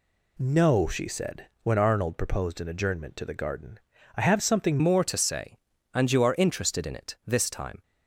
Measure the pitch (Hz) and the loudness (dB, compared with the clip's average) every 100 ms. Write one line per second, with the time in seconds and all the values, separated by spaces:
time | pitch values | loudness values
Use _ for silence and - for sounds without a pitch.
0 | _ _ _ - 131 156 170 113 80 - | _ _ _ -6 0 4 6 4 2 -2
1 | 92 - - - - _ 117 107 107 107 | -6 -8 -8 -10 -20 _ 0 2 4 2
2 | 85 - 90 104 90 85 82 87 98 90 | 0 -2 -2 0 -2 -4 -10 -4 -4 -4
3 | 73 - - - 73 71 - 113 _ _ | -8 -10 -10 -6 -6 -6 -12 -20 _ _
4 | - - 120 202 - 220 170 143 165 185 | -14 -2 2 2 2 0 2 2 4 2
5 | 170 - - 64 - _ _ _ _ 123 | 0 -2 -2 -4 -10 _ _ _ _ 0
6 | 127 131 120 147 185 - 87 - 78 65 | 2 4 4 4 0 2 -4 -4 -6 -8
7 | - - - 120 - - 65 - _ _ | -12 -14 -4 -2 -2 -6 -10 -12 _ _